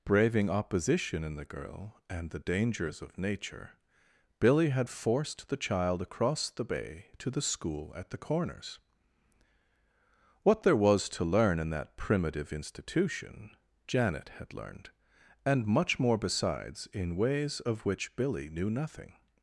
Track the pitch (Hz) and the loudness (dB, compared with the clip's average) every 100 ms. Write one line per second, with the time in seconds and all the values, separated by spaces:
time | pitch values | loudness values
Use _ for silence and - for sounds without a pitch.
0 | - 101 113 113 101 98 107 92 101 180 | 4 4 6 4 2 0 0 -2 2 0
1 | - 82 78 76 71 - 98 92 104 - | 0 -4 -6 -8 -10 -10 -10 -12 -14 -16
2 | - 90 82 92 - 90 117 104 80 76 | -10 -8 -6 -6 -2 2 2 0 -4 -6
3 | 71 - 95 101 - - - _ _ _ | -14 -6 -4 -4 -8 -12 -16 _ _ _
4 | _ _ _ _ 117 151 165 131 123 - | _ _ _ _ 6 6 4 2 -2 -2
5 | 117 123 151 - - 139 - 95 90 90 | 0 0 -2 -10 -8 -6 -2 0 2 0
6 | 92 - 117 151 - - 117 73 53 80 | -4 0 0 0 -6 -6 -4 -4 -6 -14
7 | - - 135 135 - - 87 76 78 82 | -20 -8 -6 -4 -4 -4 -4 -6 -8 -12
8 | - - - 156 139 - - - _ _ | -12 -12 -4 -2 -2 -8 -14 -18 _ _
9 | _ _ _ _ _ _ _ _ _ _ | _ _ _ _ _ _ _ _ _ _
10 | _ _ _ _ - 214 196 127 101 101 | _ _ _ _ 4 6 6 8 8 6
11 | - - 85 98 110 82 80 78 - - | 2 -4 2 4 4 2 0 -4 -6 -10
12 | - 101 80 76 73 76 - - - - | 2 2 2 -2 -6 -8 -8 -14 -4 0
13 | 190 - - - 107 _ _ _ - 131 | 0 -4 -10 -16 -20 _ _ _ -2 0
14 | 113 73 - - - - 50 - - _ | 2 -2 -10 -16 -12 -12 -12 -14 -20 _
15 | _ _ _ _ 135 135 104 117 175 - | _ _ _ _ 0 2 4 2 2 2
16 | 123 110 95 - 98 67 52 - - 107 | 2 2 0 0 -2 -2 -8 -12 -10 -4
17 | 87 85 117 143 147 - - 110 101 92 | -4 0 0 0 -4 -4 -4 -2 -2 -2
18 | - - 135 87 76 80 98 113 156 - | -6 -2 -2 -2 -6 -2 -2 -2 -4 -10
19 | - _ _ _ | -18 _ _ _